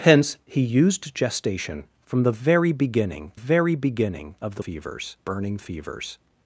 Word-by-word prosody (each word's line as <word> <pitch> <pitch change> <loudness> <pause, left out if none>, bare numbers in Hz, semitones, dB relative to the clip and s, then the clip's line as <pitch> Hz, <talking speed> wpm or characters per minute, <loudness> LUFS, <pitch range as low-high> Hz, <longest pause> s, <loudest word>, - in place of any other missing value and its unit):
Hence 145 -3 +7
he 140 - 0
used 150 +6 +3
gestation 90 - -3 0.2
from 125 0 0
the 125 - +4
very 165 +9 +4
beginning 115 - -1
very 165 +9 +3
beginning 110 - -3
of 105 -1 -7
the - - -8
fevers 80 -5 -9
burning 100 +1 -4
fevers. 80 -8 -10
120 Hz, 140 wpm, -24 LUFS, 95-145 Hz, 0.2 s, Hence